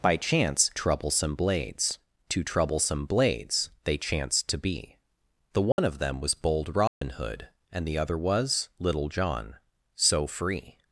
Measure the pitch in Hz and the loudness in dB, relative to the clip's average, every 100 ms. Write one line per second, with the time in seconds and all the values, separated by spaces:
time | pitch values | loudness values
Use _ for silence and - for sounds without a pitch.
0 | 92 85 - 165 87 71 - - 80 73 | 4 2 2 2 2 4 2 2 0 2
1 | 76 - 78 71 90 90 58 - - - | 2 0 0 0 2 2 -2 -4 -4 -4
2 | _ _ _ 92 80 90 78 76 - 73 | _ _ _ -4 0 0 2 2 0 -2
3 | 71 101 131 60 - - - - - 76 | 0 2 2 0 -4 -4 -4 -6 -2 -2
4 | - 80 65 - - 76 95 85 - _ | -2 -2 0 -2 -2 -4 -2 -4 -10 _
5 | _ _ _ _ _ 104 101 123 131 71 | _ _ _ _ _ 0 2 2 0 0
6 | 71 67 73 - 82 78 78 90 107 _ | -4 -2 -2 0 0 0 0 0 0 _
7 | 67 - 60 53 - _ _ 90 80 78 | -8 -6 -6 -6 -12 _ _ -6 -2 -2
8 | 78 82 87 101 131 - - _ 90 76 | -2 0 0 0 0 -2 -4 _ -2 0
9 | 73 90 92 60 55 - _ _ _ - | -2 -2 -2 -2 -6 -16 _ _ _ 0
10 | - 80 73 - 87 90 - _ _ | 2 2 -2 -2 -4 -4 -8 _ _